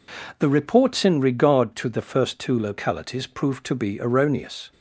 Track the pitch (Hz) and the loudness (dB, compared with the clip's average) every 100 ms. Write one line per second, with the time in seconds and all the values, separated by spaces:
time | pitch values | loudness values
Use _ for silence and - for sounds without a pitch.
0 | - - - - 147 147 147 240 262 - | -18 -18 -16 -2 2 2 4 4 4 2
1 | 196 156 131 123 147 135 113 - 127 117 | 2 4 2 4 4 6 2 -2 -6 -6
2 | - 135 123 - - 120 104 101 - 85 | -2 -2 -2 -4 -2 -2 -2 -4 -6 -6
3 | - 127 127 - 143 131 - 131 104 101 | -8 -10 -10 -6 -4 -4 -6 -4 -4 -4
4 | 123 127 147 127 - - - _ | -2 0 2 -2 -6 -16 -16 _